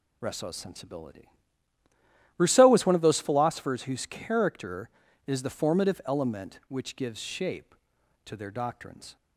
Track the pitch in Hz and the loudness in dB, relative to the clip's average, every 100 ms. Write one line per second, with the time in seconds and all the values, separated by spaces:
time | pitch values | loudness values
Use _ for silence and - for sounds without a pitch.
0 | _ _ 107 - 98 82 90 - 120 87 | _ _ -8 -8 -10 -10 -14 -16 -16 -14
1 | 76 - - _ _ _ _ _ _ _ | -16 -20 -20 _ _ _ _ _ _ _
2 | _ _ _ - 175 - 262 226 - 180 | _ _ _ 0 4 8 10 8 4 4
3 | 160 151 - 143 156 - 143 127 - 127 | 4 4 2 2 2 0 -6 -6 -6 -8
4 | - - - 233 196 - 101 90 117 _ | -8 -14 -4 0 0 -2 -10 -10 -12 _
5 | _ _ - 135 131 - 156 175 196 185 | _ _ -6 -4 -4 -2 0 2 0 -2
6 | - 143 127 104 92 - _ 135 - - | -4 -2 -2 -4 -12 -16 _ -10 -10 -8
7 | 123 110 - - 185 92 - _ _ _ | -8 -8 -12 -6 -6 -6 -14 _ _ _
8 | _ _ - 101 101 113 120 - - - | _ _ -16 -12 -10 -6 -6 -8 -18 -18
9 | - - _ | -20 -20 _